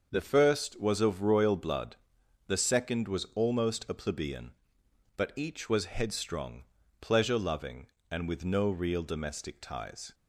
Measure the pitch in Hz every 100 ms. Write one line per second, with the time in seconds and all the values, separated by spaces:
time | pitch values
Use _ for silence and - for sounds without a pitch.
0 | _ 95 - 139 147 143 - - 104 101
1 | 110 92 101 107 107 95 80 69 60 -
2 | _ _ _ _ - 95 - 123 123 117
3 | 98 95 - 104 117 120 113 110 - -
4 | - 80 73 65 60 - _ _ _ _
5 | _ - 98 - 156 - - 110 90 -
6 | 113 - - 82 64 60 - _ _ _
7 | - 113 110 120 90 76 67 62 - _
8 | _ 85 85 80 90 98 104 90 87 87
9 | 82 78 76 - - - - 65 52 50
10 | - _